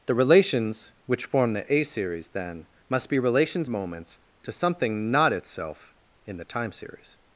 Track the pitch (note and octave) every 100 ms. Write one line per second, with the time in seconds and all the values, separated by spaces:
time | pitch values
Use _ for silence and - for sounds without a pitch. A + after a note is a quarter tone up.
0 | - A#2+ C3 F3+ G3 B2+ A2 G#2+ - _
1 | - B2 - C#3 A#2+ G#2 - C#3+ D3 -
2 | F#2 E2+ E2 G2 F2+ D#2+ D#2 _ _ B2+
3 | - C#3 B2 B2 D#3 F3+ C#3 A2 F#2 E2+
4 | E2 - _ _ - - F3 F3 A2+ G#2+
5 | A2 C3+ D#3 F#2+ - - D#2+ D2+ - _
6 | _ _ - F2+ E2 A#2+ A2+ - - -
7 | - - _